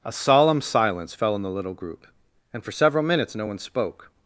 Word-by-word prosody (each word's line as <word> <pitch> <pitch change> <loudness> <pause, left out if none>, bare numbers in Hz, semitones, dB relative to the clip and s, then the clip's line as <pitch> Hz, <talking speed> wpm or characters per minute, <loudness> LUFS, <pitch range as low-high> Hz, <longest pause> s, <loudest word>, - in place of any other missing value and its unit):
A 115 - -9
solemn 145 +4 +4
silence 90 -10 -1
fell 105 -2 -1
on 100 - -6
the 95 - -6
little 95 -1 -7
group, 90 -2 -14 0.5
and - - -10
for - - -10
several 155 0 +3
minutes 155 -8 0
no 105 0 -6
one 105 -1 -7
spoke. - - -7
110 Hz, 210 wpm, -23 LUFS, 95-150 Hz, 0.5 s, solemn